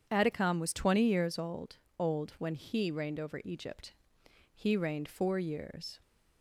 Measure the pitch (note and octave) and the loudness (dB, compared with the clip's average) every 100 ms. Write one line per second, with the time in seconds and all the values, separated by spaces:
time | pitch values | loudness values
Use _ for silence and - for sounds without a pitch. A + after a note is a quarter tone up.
0 | _ G3+ A3 - F#3 F3 D#3+ - F#3+ G3 | _ 4 4 4 2 2 0 2 4 6
1 | A#3 F#3 E3+ E3 E3+ E3+ - - _ - | 6 4 0 -2 -6 -8 -10 -16 _ -2
2 | E3 D#3 D3+ - E3 D#3 - A3+ F#3+ D3+ | 0 0 -4 -6 -4 -4 -4 -2 0 0
3 | D3+ D3+ D#3 - - - - - - _ | -4 -4 -6 -8 -8 -8 -8 -12 -16 _
4 | _ _ - _ _ _ G#3 G#3 E3 D3+ | _ _ -20 _ _ _ 0 2 0 -2
5 | D3 - F#3 F#3+ F3 D3 D2 - - - | -6 -2 0 0 -2 -4 -8 -12 -14 -14
6 | _ _ _ _ | _ _ _ _